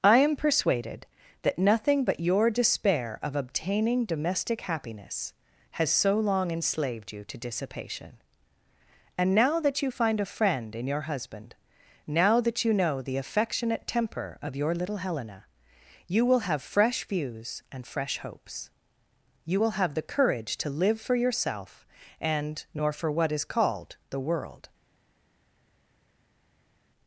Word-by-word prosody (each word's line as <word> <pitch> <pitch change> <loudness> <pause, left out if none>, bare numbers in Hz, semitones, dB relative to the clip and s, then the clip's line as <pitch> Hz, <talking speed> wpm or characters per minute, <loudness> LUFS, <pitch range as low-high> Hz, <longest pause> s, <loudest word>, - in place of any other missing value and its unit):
I 205 +4 +10
am 295 +3 +5
persuaded 135 - +1 0.4
that - - +1
nothing 225 +9 +4
but - - 0
your 190 +7 +4
despair 195 - +2
of 150 -1 -4
obtaining 205 - 0
domestic 180 +6 -1
happiness 120 - -5 0.4
has 165 -4 +1
so 200 +1 +5
long 195 -4 +1
enslaved 145 -9 -2
you 105 -1 -10
to - - -10
dissipation; 120 -1 -7 1.0
and 180 +1 +2
now 265 +9 +5
that 285 -2 +1
you 270 - +1
find 225 -3 +1
a 205 - +1
friend 165 - 0
in 120 +3 -4
your 145 +2 -1
husband, 125 -6 -7 0.5
now 190 +10 +5
that 235 0 +1
you 225 - +3
know 165 -10 +2
the 130 +1 -4
affectionate 225 - -1
temper 235 -2 -3
of 145 -2 -6
your 150 +4 0
little 180 +4 -3
Helena, 140 - -6 0.6
you 220 +7 +2
will 255 -1 +5
have 160 -9 -1
fresh 215 - +2
views 120 - -5
and 130 -2 -10
fresh 135 0 -3
hopes; - - -10 0.8
you 185 +4 +1
will 220 +1 +3
have 185 -8 0
the 155 - -1
courage 140 - +1
to 150 - -2
live 190 +10 +1
for 250 +2 0
yourself, 245 0 -1 0.3
and 150 -1 -2
nor 150 0 0
for 155 +1 -3
what 160 0 +1
is 150 -1 -1
called - - -1
the 135 - -4
world." 160 +4 -4
175 Hz, 145 wpm, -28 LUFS, 140-220 Hz, 1.0 s, I